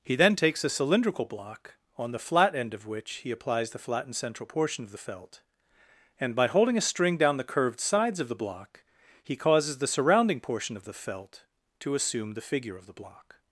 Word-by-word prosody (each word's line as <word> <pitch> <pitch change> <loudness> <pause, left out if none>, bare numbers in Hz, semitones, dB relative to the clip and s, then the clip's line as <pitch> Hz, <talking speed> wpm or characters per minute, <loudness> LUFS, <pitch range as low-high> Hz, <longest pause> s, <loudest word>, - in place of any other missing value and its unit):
He 130 - -1
then 195 +8 +7
takes 160 -3 +2
a 150 - +1
cylindrical 195 - +1
block, - - -14 0.2
on 120 0 -6
the 115 - -6
flat 175 - +4
end 120 -4 -4
of 110 0 -12
which 110 0 -8
he 125 - -8
applies 115 -1 -3
the - - -12
flattened 120 0 -5
central 120 -4 -6
portion 155 -5 -2
of 100 - -17
the 105 - -14
felt, - - -14 0.8
and 125 -3 -3
by 125 - +5
holding 220 - +4
a - - 0
string 175 -1 +2
down 145 -3 +4
the 130 - -4
curved 125 -3 -1
sides 210 -2 +2
of 150 - -3
the 120 - -6
block, 100 -4 -10 0.4
he 140 - -5
causes 155 -2 +3
the 140 - -1
surrounding 200 - +4
portion 110 0 -5
of 100 - -16
the 105 - -12
felt 95 -1 -11 0.4
to 140 0 -3
assume 115 -6 -1
the 115 - -9
figure 120 -7 -5
of 90 0 -20
the - - -19
block. - - -20
130 Hz, 215 wpm, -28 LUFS, 115-160 Hz, 0.8 s, then